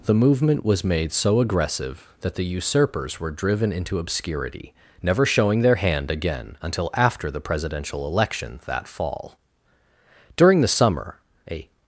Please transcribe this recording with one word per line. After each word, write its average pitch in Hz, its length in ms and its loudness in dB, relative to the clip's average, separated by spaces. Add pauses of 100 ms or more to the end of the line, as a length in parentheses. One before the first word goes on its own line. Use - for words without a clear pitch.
The 110 100 4
movement 139 500 2
was 104 180 0
made 82 300 0
so 107 280 2
aggressive 80 680 -2 (120)
that - 120 -4
the 92 120 -4
usurpers 90 720 -2
were 80 100 -6
driven 101 420 0
into 87 280 -4
obscurity, 78 760 -6 (300)
never 98 240 2
showing 110 340 4
their 123 140 6
hand 80 340 0
again 73 540 -4
until 82 320 -4
after 117 380 0
the 82 80 -6
presidential 76 680 -6
election 78 600 -2
that 64 200 -6
fall. - 520 -8 (960)
During 185 240 8
the 113 80 4
summer 87 480 0 (340)
a 80 180 -10 (180)